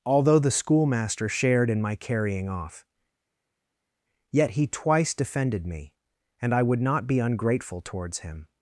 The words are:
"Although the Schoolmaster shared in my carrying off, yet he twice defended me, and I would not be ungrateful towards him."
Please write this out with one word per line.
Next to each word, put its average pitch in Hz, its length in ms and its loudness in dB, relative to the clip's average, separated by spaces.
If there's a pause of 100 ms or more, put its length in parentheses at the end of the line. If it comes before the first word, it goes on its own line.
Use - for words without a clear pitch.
"Although 143 340 6
the 143 120 4
Schoolmaster 120 760 2
shared 123 400 2
in 107 100 0
my 107 160 -2
carrying 101 540 -2
off, 87 360 -8 (1500)
yet 139 200 2
he 147 140 0
twice 156 480 -2
defended 123 520 -4
me, 78 280 -10 (480)
and 120 120 0
I 123 100 2
would 120 180 0
not 131 240 -2
be 131 140 0
ungrateful 117 640 -2
towards 87 380 -10
him." 80 280 -12 (140)